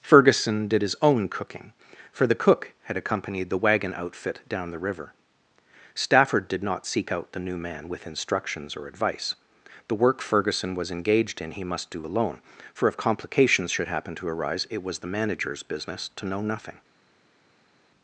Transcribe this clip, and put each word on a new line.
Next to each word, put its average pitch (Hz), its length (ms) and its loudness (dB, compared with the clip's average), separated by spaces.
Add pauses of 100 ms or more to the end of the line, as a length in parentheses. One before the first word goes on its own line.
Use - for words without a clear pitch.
Ferguson 117 640 8
did 104 140 2
his 101 200 -2
own 123 280 4
cooking, - 440 -10 (380)
for - 140 2
the 117 100 4
cook - 380 4 (100)
had 95 140 -6
accompanied 92 520 -4
the 98 80 0
wagon 101 360 2
outfit - 460 -8 (100)
down 90 220 -6
the 85 80 -10
river. 85 340 -6 (800)
Stafford 127 540 4
did 92 160 -4
not 95 240 -4
seek - 260 -2
out 87 200 -4
the 95 80 -8
new 90 180 -6
man 85 300 -10
with 87 200 -8
instructions 78 680 -4
or 71 100 -10
advice; - 460 -4 (540)
the 113 80 0
work 123 260 2
Ferguson 98 520 0
was 87 160 -4
engaged 104 520 0
in 80 100 -8
he 95 120 -8
must 90 260 -6
do 80 160 -8
alone, 87 340 -2 (320)
for - 160 0
if - 80 0
complications 110 760 2
should 85 160 -2
happen 82 280 -6
to 90 120 -6
arise 82 420 -4
it 107 120 -6
was 92 180 -6
the 87 100 -10
manager's 95 560 -4
business - 500 -10
to - 120 -10
know 98 160 -4
nothing. 107 360 -8 (1300)